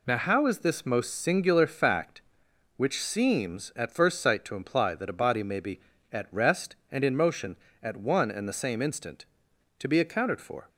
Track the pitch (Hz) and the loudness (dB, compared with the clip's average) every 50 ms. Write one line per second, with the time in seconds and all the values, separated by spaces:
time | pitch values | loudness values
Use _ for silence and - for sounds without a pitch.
0 | _ - 123 117 - 180 208 269 302 269 202 - - 170 151 - - 131 123 120 | _ 0 -2 0 2 2 2 4 4 2 0 2 0 -2 -2 0 -2 2 2 2
1 | 117 - - - - 170 180 196 180 185 175 170 160 156 - - - 127 95 82 | 0 0 -8 -4 -2 0 0 2 4 4 6 6 4 4 2 2 2 2 2 2
2 | - - _ - _ _ _ _ _ _ _ _ _ _ _ - 127 135 - - | -2 -8 _ -20 _ _ _ _ _ _ _ _ _ _ _ -2 -2 -2 0 -4
3 | - - - 208 247 262 233 143 101 87 85 98 - - _ - 117 117 - - | -6 -4 0 2 2 4 2 2 0 -4 -6 -10 -12 -12 _ -6 -6 -6 2 2
4 | 170 180 175 - - 131 110 98 - - 107 98 90 - - 131 110 95 85 - | 2 2 2 2 2 2 2 2 -2 -8 -8 -8 -10 -2 0 0 0 0 -2 -4
5 | 98 92 92 90 120 123 120 110 104 98 98 98 90 104 92 - _ _ _ _ | -8 -8 -2 0 2 2 2 0 -2 -2 -4 -4 -4 -6 -10 -10 _ _ _ _
6 | _ _ - 110 101 _ - 101 113 143 185 - - - - _ _ _ - 135 | _ _ -8 -8 -8 _ -2 2 2 2 2 2 -6 -14 -16 _ _ _ -2 0
7 | 135 135 127 139 165 170 - - - - - _ _ _ _ _ - 113 104 101 | 0 0 2 2 2 0 0 -2 -8 -10 -10 _ _ _ _ _ -8 -8 -8 -6
8 | 98 123 175 196 139 107 98 104 104 101 98 - - 131 117 113 131 151 147 - | -2 0 2 2 2 0 -2 -4 -6 -6 -6 -4 -4 -4 -2 -2 -2 -4 -4 -6
9 | - 82 67 - - _ _ _ _ _ _ _ _ _ _ _ - 139 147 165 | -12 -12 -14 -14 -20 _ _ _ _ _ _ _ _ _ _ _ -2 2 2 2
10 | 165 165 - 220 247 233 143 - - - 76 67 - _ _ | 2 2 -2 -2 -2 -2 -2 -6 -6 -14 -14 -14 -14 _ _